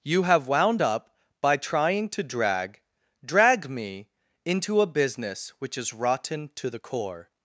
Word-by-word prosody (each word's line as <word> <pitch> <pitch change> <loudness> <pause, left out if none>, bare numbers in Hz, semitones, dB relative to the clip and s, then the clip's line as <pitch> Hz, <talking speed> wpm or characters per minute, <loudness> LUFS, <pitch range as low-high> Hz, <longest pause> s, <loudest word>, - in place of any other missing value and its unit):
You 175 +6 +2
have 170 -6 +4
wound 205 +12 +3
up - - 0 0.3
by 145 0 +4
trying 165 +9 0
to 205 - -4
drag 105 -6 -2 0.4
drag 215 - +5
me 105 -6 -9 0.4
into 190 +4 +1
a 210 - +6
business 135 - -3
which 135 0 -7
is 125 -4 -4
rotten 130 +5 -3
to 130 - -5
the 115 -2 -10
core. 90 -6 -8
140 Hz, 155 wpm, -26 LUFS, 120-180 Hz, 0.4 s, a